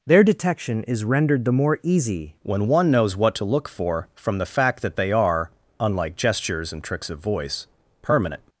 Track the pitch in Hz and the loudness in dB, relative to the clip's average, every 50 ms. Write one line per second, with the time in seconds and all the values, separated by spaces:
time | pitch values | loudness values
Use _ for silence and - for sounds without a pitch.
0 | _ 127 160 196 214 214 208 - - 180 165 - - - 117 110 107 - 123 110 | _ 6 6 8 8 6 4 2 0 -2 -2 -2 -4 -4 -4 -4 -2 -4 -4 -2
1 | 107 107 131 143 156 147 147 131 113 123 123 131 143 151 156 - - 165 180 180 | 0 0 2 2 4 2 2 2 2 2 2 2 2 2 0 0 0 0 0 0
2 | 131 113 98 85 78 76 - _ _ 101 101 101 104 113 143 170 180 165 135 120 | 0 0 -4 -6 -6 -12 -16 _ _ -4 -2 0 2 2 2 2 4 4 4 4
3 | 113 104 92 98 110 113 - - 104 98 123 151 143 - - - 90 87 82 82 | 2 0 0 2 0 0 0 -2 -4 -2 -2 -2 -4 -6 -8 -4 -4 -2 -2 -4
4 | 82 _ _ - - 113 101 95 90 - - 139 131 127 123 - - 98 - - | -6 _ _ -6 -4 -4 -2 -2 -4 -2 -2 0 0 0 0 -2 -8 -6 -4 -2
5 | 95 95 104 113 107 90 82 82 82 - _ _ _ _ _ _ 113 107 98 92 | -2 0 2 2 2 2 0 -2 -4 -6 _ _ _ _ _ _ -2 -2 0 -2
6 | 82 80 85 - - 117 104 - - - 90 80 80 80 82 78 - - 92 87 | -4 -4 -6 -2 -2 -2 -2 -2 -4 -6 -6 -6 -6 -8 -10 -12 -8 -8 -10 -8
7 | - - 82 76 - 107 104 85 71 71 - - - _ _ _ _ _ _ _ | -8 -10 -12 -6 -4 -4 -4 -4 -4 -8 -10 -12 -12 _ _ _ _ _ _ _
8 | - - 151 139 95 80 71 - _ _ _ _ | -2 0 0 0 0 -2 -6 -10 _ _ _ _